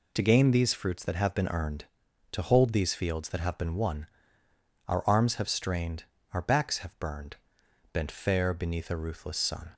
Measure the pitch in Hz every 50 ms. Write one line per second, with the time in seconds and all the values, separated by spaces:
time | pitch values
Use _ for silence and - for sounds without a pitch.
0 | _ _ _ - 101 107 113 131 139 135 123 123 123 113 - - - 95 87 -
1 | - - 87 87 101 98 - - 95 - - 85 78 76 76 73 - _ _ _
2 | _ _ _ _ _ _ - - - - 120 127 127 120 110 107 92 - - -
3 | 92 85 80 80 80 - - 85 85 90 87 - 87 82 82 95 113 95 76 76
4 | 80 - _ _ _ _ _ _ _ _ _ _ _ _ _ _ _ - 90 90
5 | - - 104 110 117 120 - - 104 - - - - 95 90 87 85 82 82 82
6 | - _ _ _ _ _ - 90 85 - 127 147 147 - - - - 90 _ _
7 | - 78 76 73 71 71 - _ _ _ _ _ _ _ _ _ _ _ _ 85
8 | 78 78 - - - 101 95 92 90 92 90 85 87 85 85 85 - - 90 80
9 | 80 82 80 - - 82 82 - - - - - 76 78 -